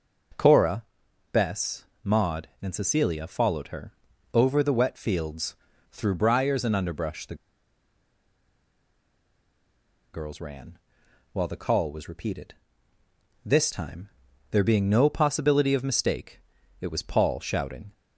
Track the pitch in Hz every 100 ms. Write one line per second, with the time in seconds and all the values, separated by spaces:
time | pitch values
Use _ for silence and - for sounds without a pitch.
0 | _ _ _ - 151 143 85 98 - _
1 | _ _ _ 113 87 95 - - _ _
2 | 98 107 90 80 - _ 95 - 98 151
3 | 113 78 80 - 113 80 - 78 104 _
4 | _ _ _ - 131 143 143 120 127 -
5 | 120 90 78 80 - - _ _ _ -
6 | 107 87 110 123 139 135 117 104 90 78
7 | 80 - - 80 _ _ _ _ _ _
8 | _ _ _ _ _ _ _ _ _ _
9 | _ _ _ _ _ _ _ _ _ _
10 | _ 82 76 73 78 69 80 90 _ _
11 | _ _ _ 101 87 85 - 113 78 76
12 | 76 82 110 92 - - _ _ _ _
13 | _ _ _ _ 104 151 - - 78 85
14 | 98 _ _ _ _ 107 98 107 98 107
15 | 147 - 147 - 143 143 139 135 135 -
16 | 110 65 - - _ _ _ _ 87 78
17 | - 117 92 65 - 92 69 65 104 _
18 | _